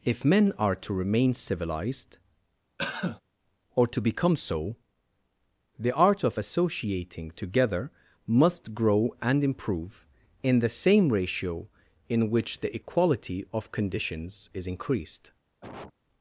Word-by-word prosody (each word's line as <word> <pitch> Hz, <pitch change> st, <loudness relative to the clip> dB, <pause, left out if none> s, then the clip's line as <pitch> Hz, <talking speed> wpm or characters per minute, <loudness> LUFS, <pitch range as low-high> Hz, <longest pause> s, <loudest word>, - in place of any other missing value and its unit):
If 120 Hz, +1 st, -2 dB
men 200 Hz, +7 st, +6 dB
are 105 Hz, -2 st, +2 dB
to 100 Hz, +1 st, -6 dB
remain 110 Hz, +7 st, +2 dB
civilized, 95 Hz, +7 st, -3 dB, 1.6 s
or 125 Hz, -1 st, +6 dB
to 120 Hz, -, -4 dB
become 170 Hz, +10 st, +2 dB
so, 80 Hz, -, 0 dB, 1.0 s
the 120 Hz, +3 st, 0 dB
art 185 Hz, +5 st, +4 dB
of 115 Hz, -3 st, 0 dB
associating 100 Hz, -, -2 dB
together 100 Hz, -1 st, 0 dB, 0.4 s
must 145 Hz, +2 st, +3 dB
grow 110 Hz, +1 st, +2 dB
and 135 Hz, +5 st, +2 dB
improve 95 Hz, -, -4 dB, 0.3 s
in 125 Hz, -1 st, +4 dB
the 115 Hz, -, +2 dB
same 185 Hz, -, +5 dB
ratio 90 Hz, -5 st, -2 dB, 0.4 s
in 115 Hz, -2 st, +1 dB
which 115 Hz, 0 st, -1 dB
the -, -, -4 dB
equality 145 Hz, -, -1 dB
of 110 Hz, -2 st, -6 dB
conditions 95 Hz, 0 st, -3 dB
is 95 Hz, -1 st, -5 dB
increased. 90 Hz, 0 st, -3 dB
110 Hz, 115 wpm, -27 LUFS, 95-130 Hz, 1.6 s, men